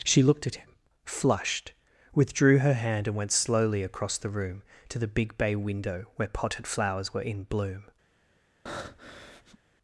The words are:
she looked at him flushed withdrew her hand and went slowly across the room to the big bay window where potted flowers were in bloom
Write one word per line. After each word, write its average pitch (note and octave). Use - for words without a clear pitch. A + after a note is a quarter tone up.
she -
looked -
at -
him -
flushed -
withdrew C#3
her C#3+
hand A2+
and G#2+
went G#2
slowly A2
across -
the -
room G2
to B2
the A#2
big G#2+
bay G#2+
window G2+
where G#2
potted -
flowers F#2+
were G#2
in G#2
bloom G2